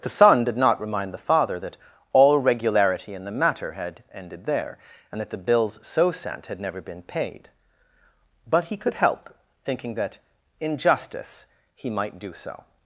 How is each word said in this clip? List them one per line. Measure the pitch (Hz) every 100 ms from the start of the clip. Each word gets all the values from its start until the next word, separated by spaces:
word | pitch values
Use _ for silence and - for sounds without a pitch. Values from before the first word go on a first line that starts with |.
The | -
son | - 208 139
did | 120 113
not | 127 -
remind | 107 104 98
the | 92
father | - 160 120 90
that | 90 - - _ _
all | 131 139 147
regularity | 131 120 113 104 98 90 -
in | 98
the | 95
matter | 113 160 - 85
had | 85 87 - _
ended | 104 90 85
there, | 113 139 73 - - - _
and | 107
that | 107
the | 101
bills | 92 120 107 -
so | - - 180
sent | 160 - - -
had | 92
never | 95 90
been | 92 87
paid; | - 165 117 - - _ _ _ _ _ _ _ _ _ -
but | 165
he | 165 202
could | -
help | - 151 - - _ _ _
thinking | - 127 120
that | 110 98 - _ _ _ _
in | 156 147
justice | 170 151 - - - - - _ _
he | _ 123
might | 107 104 90
do | 98
so. | 82 - 50 _ _